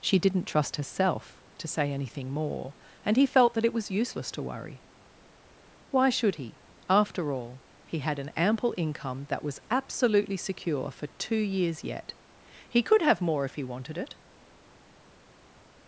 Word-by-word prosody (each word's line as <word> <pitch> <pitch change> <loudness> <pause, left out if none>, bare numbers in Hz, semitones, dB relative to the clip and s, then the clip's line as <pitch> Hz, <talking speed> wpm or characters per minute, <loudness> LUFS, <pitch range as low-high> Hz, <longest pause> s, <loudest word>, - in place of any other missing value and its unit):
She 195 - +4
didn't 190 0 +2
trust 150 -2 0
herself 180 +6 -2 0.2
to 165 - -6
say 145 -2 0
anything 135 -1 -5
more, 145 -2 -4 0.3
and 210 - +3
he 275 +2 +7
felt 245 -2 +6
that 225 0 +1
it 230 - +3
was 225 -3 -3
useless 220 +6 -2
to - - -6
worry. - - -9 1.1
Why 265 -1 +5
should 215 -7 +2
he? 130 -8 -10 0.3
After 185 -6 +3
all, 125 0 -8 0.2
he 165 - -4
had 145 0 -2
an 140 +2 -7
ample 215 +7 +2
income 140 -4 -4
that - - -3
was 145 -2 -5
absolutely 215 -6 +2
secure 160 -7 -3
for 150 +2 -9
two 220 +6 -2
years 185 -5 -1
yet. - - -7 0.6
He 240 0 +5
could 435 - +5
have 305 - +5
more 160 -5 +1
if 135 - -5
he 145 - -4
wanted 130 +5 -8
it. 260 - -6
170 Hz, 160 wpm, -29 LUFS, 145-215 Hz, 1.1 s, he